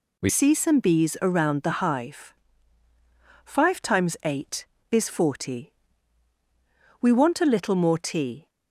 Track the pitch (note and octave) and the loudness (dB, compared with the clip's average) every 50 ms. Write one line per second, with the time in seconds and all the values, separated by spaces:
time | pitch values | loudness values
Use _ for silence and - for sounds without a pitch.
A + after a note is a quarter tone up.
0 | _ _ _ _ - G2 - - C#4+ C#4 D4+ - - E4 D#4 C4 - F#3+ E3 D#3+ | _ _ _ _ -2 -2 0 2 2 2 2 2 2 2 2 2 4 4 4 4
1 | D#3+ D3+ - - - F#3+ F3+ F3 D#3 D3+ D3 C#3+ - E3+ - - F#3+ E3+ C#3+ B2+ | 2 0 -2 -4 -4 -2 0 0 0 0 -2 -2 -2 -4 -4 -2 -2 -2 -2 -4
2 | A#2+ C3+ D3 - - - _ _ _ _ _ _ _ _ _ _ _ _ _ _ | -6 -10 -16 -18 -20 -20 _ _ _ _ _ _ _ _ _ _ _ _ _ _
3 | _ _ _ _ _ _ - _ _ - - C4+ D4+ F4+ F#4 - - - A3+ F#3+ | _ _ _ _ _ _ -20 _ _ -4 0 2 2 2 0 -2 -2 0 0 0
4 | F3+ E3+ - - - D#3+ C#3+ C3+ - _ - - - _ _ _ _ _ - A3+ | 0 0 -4 -4 -6 -6 -6 -6 -8 _ -12 -12 -12 _ _ _ _ _ 0 0
5 | G#3+ - - - F3 D3 B2+ - - - B2+ B2 C#3+ _ _ _ _ _ _ _ | 0 -2 -2 0 0 0 0 -4 -10 -10 -10 -10 -12 _ _ _ _ _ _ _
6 | _ _ _ _ _ _ _ _ _ _ _ _ _ _ _ _ _ _ _ _ | _ _ _ _ _ _ _ _ _ _ _ _ _ _ _ _ _ _ _ _
7 | - A#3+ A#3+ A#3 C#4+ E4+ F4 - F4 D4+ A#3+ F#3+ - - G3 F3+ F3 E3 E3 E3 | 2 2 4 4 4 2 2 2 2 2 2 0 0 0 0 2 2 2 0 0
8 | - - - E3+ C#3+ B2 A#2+ C#3+ _ _ _ _ _ _ | -4 -6 -4 -4 -4 -4 -8 -12 _ _ _ _ _ _